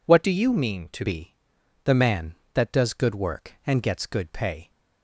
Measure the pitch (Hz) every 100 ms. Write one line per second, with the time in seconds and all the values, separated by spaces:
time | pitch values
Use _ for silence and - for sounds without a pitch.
0 | - 165 202 180 247 226 123 95 80 -
1 | 113 82 78 _ _ _ _ _ - 127
2 | 123 98 80 - _ - 117 135 120 -
3 | 120 104 92 73 - _ - 131 110 92
4 | - 107 87 - 101 80 82 _ _ _